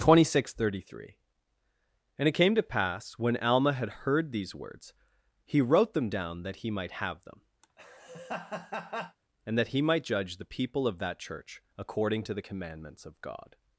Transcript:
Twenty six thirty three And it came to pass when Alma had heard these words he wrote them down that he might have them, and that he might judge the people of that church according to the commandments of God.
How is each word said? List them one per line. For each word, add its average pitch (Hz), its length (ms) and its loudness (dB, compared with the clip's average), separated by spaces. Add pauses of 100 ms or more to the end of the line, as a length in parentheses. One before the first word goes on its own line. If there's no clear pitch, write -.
Twenty 160 340 8
six 131 180 2
thirty 98 360 -2
three - 300 -14 (960)
And 143 100 2
it 156 40 6
came 180 240 4
to 214 80 4
pass 98 560 -2
when 117 180 2
Alma 127 360 4
had 123 300 -6
heard 147 280 0
these 98 240 -6
words - 400 -14 (500)
he 147 160 2
wrote 160 320 4
them 127 160 0
down 87 320 -4
that 95 160 -6
he 113 140 -4
might 95 220 -4
have 90 300 -6
them, - 180 -20 (2000)
and 113 120 -2
that 117 120 0
he 135 120 0
might 156 240 2
judge 98 320 -2
the - 80 -12
people 127 420 -2
of 92 120 -2
that 90 200 -4
church - 420 -14 (160)
according 107 460 -2
to 107 100 -6
the 98 80 -4
commandments 80 680 -12
of - 160 -20
God. - 320 -12 (240)